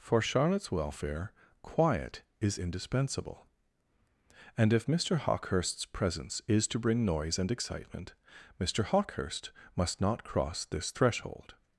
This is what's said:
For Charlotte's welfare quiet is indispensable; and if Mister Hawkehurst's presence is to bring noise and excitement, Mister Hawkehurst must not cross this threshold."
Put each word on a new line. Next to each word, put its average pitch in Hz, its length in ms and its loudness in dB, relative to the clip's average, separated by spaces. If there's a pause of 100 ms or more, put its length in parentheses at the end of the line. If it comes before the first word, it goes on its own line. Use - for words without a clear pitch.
For - 180 2
Charlotte's 127 520 0
welfare 76 600 -4 (300)
quiet 113 600 0 (160)
is 101 180 0
indispensable; 90 880 -2 (1080)
and 110 160 6
if 113 160 4
Mister 165 300 2
Hawkehurst's - 680 0
presence - 640 -4
is 110 200 4
to 117 120 -2
bring 117 240 2
noise 80 340 0
and 92 140 0
excitement, - 640 -6 (460)
Mister 98 240 0
Hawkehurst - 680 -2 (240)
must - 240 0
not 104 240 0
cross 78 400 -2
this - 280 -4
threshold." - 640 0 (220)